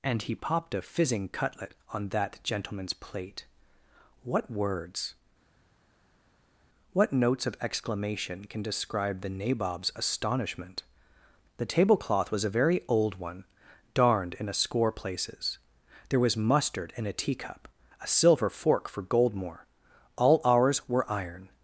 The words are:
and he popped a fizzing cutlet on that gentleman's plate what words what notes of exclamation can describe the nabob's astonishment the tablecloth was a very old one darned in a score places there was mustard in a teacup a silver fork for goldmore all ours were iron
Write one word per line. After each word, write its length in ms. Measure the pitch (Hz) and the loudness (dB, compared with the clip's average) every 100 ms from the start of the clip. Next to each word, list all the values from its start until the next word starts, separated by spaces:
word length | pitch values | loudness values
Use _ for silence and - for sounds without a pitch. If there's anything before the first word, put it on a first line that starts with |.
and 200 | 139 120 | -2 -4
he 120 | - | -4
popped 380 | 117 - 165 - | -6 -2 -4 -2
a 80 | 98 | -8
fizzing 480 | - - 147 110 95 | -4 -2 0 0 -4
cutlet 460 | - 135 - - - _ | -4 -4 -4 -14 -14 _
on 160 | 107 101 | -8 -2
that 300 | 107 101 - | -2 -2 -4
gentleman's 500 | - 107 - 101 92 | -4 -4 -6 -8 -8
plate 520 | - - 101 92 - - _ _ _ _ _ - _ | -10 -10 -10 -10 -12 -18 _ _ _ _ _ -20 _
what 260 | 123 180 - | -4 -4 -4
words 680 | 107 101 92 87 - - - _ _ _ _ _ _ _ _ _ _ _ _ _ _ _ _ _ | -2 -2 -2 -6 -8 -10 -12 _ _ _ _ _ _ _ _ _ _ _ _ _ _ _ _ _
what 200 | 180 208 | 0 2
notes 320 | 131 120 131 | 4 2 2
of 120 | 123 - | -4 -4
exclamation 840 | 117 - - 104 104 104 - 92 | -6 -4 -4 -4 -4 -4 -6 -10
can 180 | 104 110 | -8 -6
describe 580 | 107 - - 104 101 95 | -6 -6 -4 -2 -2 -4
the 80 | 95 | -6
nabob's 600 | 95 107 120 95 90 95 - | -4 -2 -2 -2 -4 -6 -6
astonishment 840 | - - 107 127 101 - 92 95 _ _ _ _ _ _ _ - | -6 -4 -2 -2 -2 -6 -10 -14 _ _ _ _ _ _ _ -6
the 80 | |
tablecloth 680 | 117 - 190 208 - 101 90 | 0 2 4 4 4 0 0
was 140 | 104 | -2
a 60 | 101 | 0
very 320 | 107 151 175 - | 2 2 0 2
old 300 | 113 107 95 | 2 2 -2
one 280 | 85 92 - _ - - _ | -10 -12 -18 _ -20 -20 _
darned 400 | - 123 107 90 | 4 6 4 0
in 140 | - 104 | -6 -6
a 40 | |
score 400 | - - 120 113 | -4 -2 2 0
places 680 | - 98 92 - - - - _ _ _ - - | 0 -8 -6 -8 -8 -10 -10 _ _ _ -20 0
there 100 | 135 | 4
was 180 | 120 110 | 4 2
mustard 560 | 107 143 - 104 85 - | 4 4 2 -6 -8 -6
in 100 | 107 | -6
a 60 | |
teacup 540 | - - 127 - - - _ _ - | -4 -4 -4 -8 -14 -20 _ _ -14
a 60 | - | -2
silver 420 | - 165 156 101 | 4 6 6 2
fork 400 | - - 120 - | 0 2 2 0
for 140 | - | -10
goldmore 560 | 92 117 123 101 90 82 - _ _ _ _ - | 0 4 4 0 -8 -10 -20 _ _ _ _ 2
all 240 | 127 160 | 4 6
ours 440 | 123 123 127 139 - | 6 6 6 2 0
were 220 | 123 - | -2 0
iron 380 | 104 87 90 95 _ | -4 -4 -10 -16 _